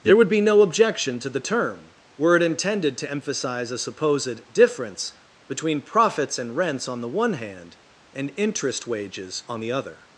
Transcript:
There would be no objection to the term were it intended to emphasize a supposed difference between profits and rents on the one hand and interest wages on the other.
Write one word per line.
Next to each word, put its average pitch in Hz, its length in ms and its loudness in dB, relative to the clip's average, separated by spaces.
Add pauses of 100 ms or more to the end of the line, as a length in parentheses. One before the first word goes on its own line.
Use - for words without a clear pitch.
There 208 140 8
would 226 120 6
be 208 120 4
no 208 200 6
objection 185 580 2
to 135 100 -8
the 127 100 -4
term 117 540 -4 (240)
were 170 180 4
it 170 80 4
intended 165 560 -2
to 143 120 -8
emphasize 135 600 -6
a 123 80 -6
supposed 131 760 -4
difference 131 600 2 (340)
between 151 340 -4
profits 185 580 0
and 120 160 -8
rents 151 320 -2
on 123 140 -6
the 117 80 -6
one 214 240 -2
hand 95 440 -10 (360)
and 139 240 -8
interest 202 500 -2
wages 101 600 -8
on 113 120 -8
the 113 140 -6
other. 113 360 -8 (100)